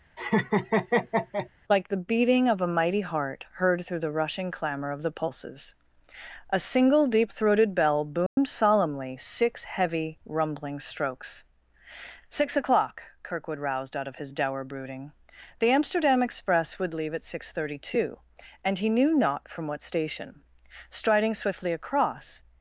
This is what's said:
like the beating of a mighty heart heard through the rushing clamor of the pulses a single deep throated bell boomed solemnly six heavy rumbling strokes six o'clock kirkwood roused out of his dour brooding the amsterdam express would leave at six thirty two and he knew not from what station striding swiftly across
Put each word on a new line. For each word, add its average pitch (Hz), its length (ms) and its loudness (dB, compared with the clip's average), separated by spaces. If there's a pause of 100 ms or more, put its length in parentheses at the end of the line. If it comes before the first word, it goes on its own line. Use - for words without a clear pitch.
(1700)
like 196 200 2
the 190 160 -4
beating 247 420 4
of 208 140 2
a 180 60 0
mighty 175 340 2
heart 156 500 -4
heard 180 340 0
through 175 140 -6
the 156 120 -2
rushing 160 420 -4
clamor 143 400 -6
of 143 100 -8
the 160 80 -2
pulses 135 640 -6 (720)
a 190 120 2
single 269 460 6
deep 226 220 4
throated 208 460 4
bell 151 300 4
boomed 175 420 0
solemnly 151 720 2
six - 480 0
heavy 160 600 -2
rumbling 151 540 -2
strokes - 640 -4 (840)
six - 260 0
o'clock 214 480 2 (180)
kirkwood 160 380 -8
roused 135 380 -4
out 135 100 -4
of 131 80 -12
his 143 160 -8
dour 135 320 -2
brooding 135 480 -10 (480)
the 226 120 4
amsterdam 277 520 2
express 170 560 0
would 180 140 -2
leave 156 220 -6
at 160 100 -6
six - 260 -4
thirty 147 400 -6
two 208 260 -2 (460)
and 190 160 -2
he 214 100 0
knew 269 280 4
not 147 320 0
from 160 180 -8
what 147 140 -6
station - 600 -4 (460)
striding 214 460 2
swiftly 180 380 -2
across 165 680 -2 (180)